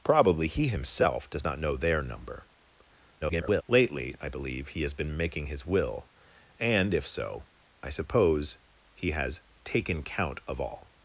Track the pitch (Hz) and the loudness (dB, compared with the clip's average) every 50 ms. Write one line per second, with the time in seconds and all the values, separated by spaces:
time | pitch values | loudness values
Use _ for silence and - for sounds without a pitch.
0 | _ - 151 156 131 95 85 78 82 80 - 143 151 135 107 71 64 - - - | _ 6 6 8 8 6 4 4 0 0 0 0 0 0 0 0 2 4 6 6
1 | - 78 62 62 - - - 78 - 80 67 73 78 76 69 64 76 85 80 76 | 6 4 2 -2 -8 -6 -8 -4 -4 -4 -4 -2 -2 -2 -2 0 0 0 0 0
2 | 69 62 55 53 - - - - - _ _ _ _ _ _ _ - _ _ _ | -2 -4 -8 -10 -12 -14 -14 -14 -16 _ _ _ _ _ _ _ -20 _ _ _
3 | _ _ _ _ 78 78 85 82 - - 101 82 - - 120 127 123 - 73 69 | _ _ _ _ -4 -2 -2 -2 0 2 0 0 2 4 4 4 4 4 0 -6
4 | 60 64 64 - - 71 62 65 69 65 65 65 65 - - 82 76 71 71 - | -6 -8 -8 -8 -10 -8 -8 -6 -6 -6 -6 -8 -8 -8 -4 -4 -4 -4 -2 -4
5 | 90 76 76 80 85 82 - 78 73 69 76 71 - 85 92 95 76 60 52 - | -6 -4 -2 -2 -4 -4 -4 -8 -8 -8 -8 -8 -4 0 2 2 2 0 -4 -10
6 | - _ _ _ - - - - - _ _ - 117 117 117 98 92 104 90 76 | -12 _ _ _ -20 -20 -20 -20 -20 _ _ -4 -2 0 2 2 2 2 0 0
7 | - - - 69 57 50 50 57 - _ _ _ _ _ _ _ - 69 71 - | 0 0 -2 -2 -4 -6 -8 -10 -14 _ _ _ _ _ _ _ -8 -6 -4 -4
8 | 80 - - 120 101 85 78 76 71 - - - _ _ _ _ _ _ _ - | -4 2 4 6 6 6 4 4 0 -2 -4 -4 _ _ _ _ _ _ _ -6
9 | - 87 76 78 67 - - - _ _ _ _ _ - - 120 - - 95 78 | -4 -4 -2 -2 -4 -4 -6 -8 _ _ _ _ _ -2 -2 -2 0 0 -4 -4
10 | 71 - - - 92 73 64 - - - 65 65 65 55 - - - - _ _ | -4 -6 -2 -2 -2 -2 -4 -8 -8 -8 -6 -4 -4 -6 -6 -12 -18 -20 _ _